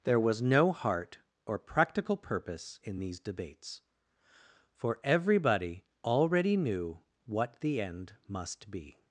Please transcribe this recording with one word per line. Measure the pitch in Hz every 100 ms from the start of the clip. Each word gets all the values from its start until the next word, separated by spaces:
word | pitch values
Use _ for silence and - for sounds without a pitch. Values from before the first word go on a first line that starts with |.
There | - 120
was | 113 110
no | 127 135 175
heart | 175 117 90 87 - _ _
or | - 101
practical | - - 165 - - 196
purpose | - 98 - 82 - -
in | - 95
these | 92 90
debates, | - 95 80 73 - - _ _ _ _ _ - - _ _
for | _ 117 113
everybody | 139 165 180 208 143 101 87 90 _ _
already | 113 123 160 175 185
knew | 202 139 95 85 82 _ _
what | - 107 123 -
the | 151 135
end | 95 87 92 107 -
must | 95 87 - 104
be. | 98 73 _ _